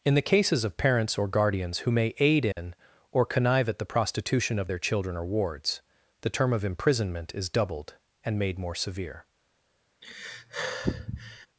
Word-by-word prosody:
In 140 -1 +4
the 145 - +3
cases 190 - +5
of 110 -4 -3
parents 120 -5 +3
or 100 0 0
guardians 95 -3 +1
who 125 - -1
may 115 -1 +2
aid 145 0 +5
in 90 -5 -3 0.4
or 125 - +4
connive 125 0 +3
at 110 - -2
the 105 - -5
prostitution 110 +2 0
of 100 -1 -3
their 95 - -3
children 95 -1 -1
or 85 - -5
wards, 95 -6 -1 0.4
the - - -1
term 130 -2 +1
of 110 -3 0
imprisonment 95 - 0
is 95 -3 -4
doubled, 95 -9 -2 0.3
and 110 -2 -2
made 95 -2 -2
more 85 -2 -6
severe. 95 -4 -5
105 Hz, 160 wpm, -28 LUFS, 95-120 Hz, 0.4 s, cases